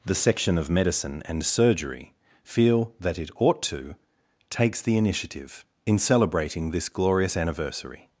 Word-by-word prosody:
"The - - -2
section 85 - +2
of 80 -2 -3
medicine 85 -5 0
and 80 -2 -5
surgery 80 - +1 0.3
feel 115 -1 +2
that 90 -1 -3
it 80 - -7
ought - - +3
to 70 +2 -5 0.5
takes 115 -2 0
the 115 -1 +1
initiative 95 -9 -3 0.2
in 105 -1 +3
celebrating 90 -8 +1
this - - -3
glorious 95 0 +1
anniversary. 80 -2 -6
90 Hz, 140 wpm, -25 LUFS, 80-110 Hz, 0.5 s, ought